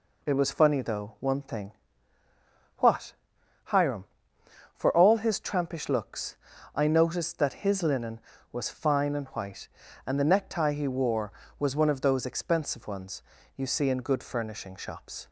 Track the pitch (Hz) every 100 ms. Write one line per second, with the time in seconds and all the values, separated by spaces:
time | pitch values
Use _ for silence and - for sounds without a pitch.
0 | _ _ - 139 135 - 151 143 123 104
1 | 104 - 135 139 - 113 101 _ _ _
2 | _ _ _ _ _ _ _ _ 247 165
3 | - _ _ _ _ _ - 202 160 107
4 | 95 _ _ _ _ - - _ 156 -
5 | 190 226 226 208 - 185 170 160 - 127
6 | - - - - - - - - 151 160
7 | 165 175 160 - 139 - 196 196 160 135
8 | 117 113 - - _ 123 - - 151 143
9 | 143 147 135 - 101 98 - _ - -
10 | - 139 143 196 196 - 151 147 139 131
11 | 127 113 104 - - _ 143 139 151 135
12 | 139 135 123 - - 165 147 120 - 98
13 | 95 - _ - - - 135 - 139 127
14 | 123 127 - 123 110 107 95 90 - 85
15 | - - -